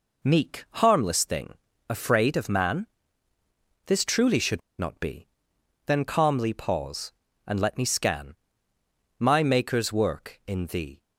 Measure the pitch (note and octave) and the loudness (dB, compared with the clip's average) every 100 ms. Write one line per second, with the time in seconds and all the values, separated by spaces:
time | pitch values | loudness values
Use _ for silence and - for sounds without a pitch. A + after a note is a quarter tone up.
0 | _ _ C3 D#3+ - - - - A3+ G3 | _ _ 2 2 2 -10 -16 2 4 4
1 | F#2+ - - D2 - - _ _ - A#2 | 2 -2 -2 -4 -6 -18 _ _ -10 -8
2 | - A2+ A#2+ D3 - G2 F2+ D#3 A3+ _ | 2 4 4 0 0 0 0 -2 -6 _
3 | _ _ _ _ _ _ _ _ - F#3+ | _ _ _ _ _ _ _ _ -4 -2
4 | - - B3+ D3+ - G2+ _ - E2+ - | 0 2 2 2 0 -4 _ -6 -6 -4
5 | D#2+ - _ _ _ _ _ _ - C#3+ | -8 -8 _ _ _ _ _ _ -2 -2
6 | C#3 - D#3 C3+ A2+ A2 - E2+ C#2 D2 | 0 2 2 2 -2 -2 -4 -4 -4 -12
7 | - _ _ _ - G2+ G#2 - B2+ - | -14 _ _ _ -6 -2 -2 -2 -4 0
8 | A2+ D2 C#2+ - _ _ _ _ _ _ | -2 -2 -10 -20 _ _ _ _ _ _
9 | _ _ A#2+ D3+ D3+ B2+ B2 A#2+ A2 G#2+ | _ _ 2 2 4 2 0 -2 -2 0
10 | G2+ D2 - - - F#2 F2 F2+ D2 C#2+ | -2 -2 -14 -20 -8 -6 -4 -6 -8 -12
11 | _ | _